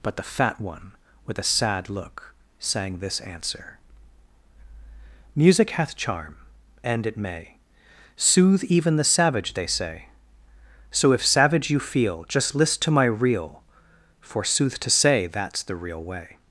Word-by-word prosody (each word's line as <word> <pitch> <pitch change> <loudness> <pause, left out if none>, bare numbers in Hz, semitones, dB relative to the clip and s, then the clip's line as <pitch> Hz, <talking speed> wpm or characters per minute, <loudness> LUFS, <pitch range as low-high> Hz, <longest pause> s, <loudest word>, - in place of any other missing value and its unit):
But - - -6
the - - -7
fat - - -2
one, - - -13 0.3
with - - -9
a - - -6
sad 95 -4 0
look, 100 -3 -12 0.3
sang 95 -2 -4
this 95 +1 -5
answer: 85 -3 -10 1.6
Music 185 +8 +5
hath 165 -4 -4
charm, 85 -9 -7 0.5
and 115 -2 -3
it 110 0 -6
may 90 -6 -10 0.6
Soothe 185 +1 +5
even 170 -2 +2
the 150 - +1
savage, 165 +2 +2
they - - -5
say; 80 -1 -4 0.8
So 140 - +4
if 125 - 0
savage 155 0 +4
you 145 - +1
feel 110 - -3
Just 140 0 -1
list 155 +1 +1
to 160 - +1
my 135 -3 +4
reel, 120 +1 -2 0.6
For - - -7
sooth 135 -4 0
to - - -6
say 140 -10 +5
that's 85 - -6
the 95 - -9
real 85 -2 -11
way. 90 -1 -13
120 Hz, 150 wpm, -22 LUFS, 95-150 Hz, 1.6 s, Music